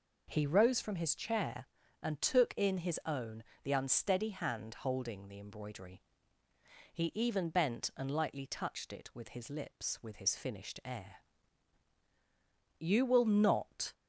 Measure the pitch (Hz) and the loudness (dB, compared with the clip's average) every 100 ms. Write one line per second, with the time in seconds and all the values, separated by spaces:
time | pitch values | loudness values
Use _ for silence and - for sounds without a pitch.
0 | _ _ - - 143 170 240 247 - 185 | _ _ -4 0 4 6 6 4 -4 -4
1 | 165 - - 226 139 - - _ _ _ | -4 -4 -2 -2 -2 -4 -12 _ _ _
2 | 160 151 - 247 247 - 202 185 175 - | -6 -2 4 4 4 2 0 2 -2 -4
3 | - 143 113 110 - - 139 139 131 - | -2 -2 -4 -8 -14 -10 0 0 2 -2
4 | - 185 220 190 151 113 107 - 135 131 | 2 0 0 -2 -4 -2 -6 -4 -2 -2
5 | 120 98 98 101 104 104 104 104 92 92 | -4 -8 -10 -10 -10 -10 -10 -10 -14 -14
6 | _ _ _ _ _ _ - - - - | _ _ _ _ _ _ -20 -20 -14 -2
7 | 165 208 240 196 170 175 143 117 - - | -2 0 0 0 0 2 0 0 -6 -4
8 | 135 147 151 139 135 - 185 - - 104 | -2 0 -2 -4 -8 -6 -6 -6 -10 -12
9 | - 123 113 123 117 147 - _ - - | -12 -12 -10 -10 -6 -6 -8 _ -8 -6
10 | 113 107 98 - 135 101 - - - 123 | -10 -4 -4 -2 -4 -6 -10 -12 -8 -8
11 | 98 92 _ _ _ _ _ _ _ _ | -10 -20 _ _ _ _ _ _ _ _
12 | _ _ _ _ _ _ _ _ 165 214 | _ _ _ _ _ _ _ _ 2 4
13 | 254 247 226 208 208 113 - - - - | 6 6 8 6 6 6 0 -8 -8 -8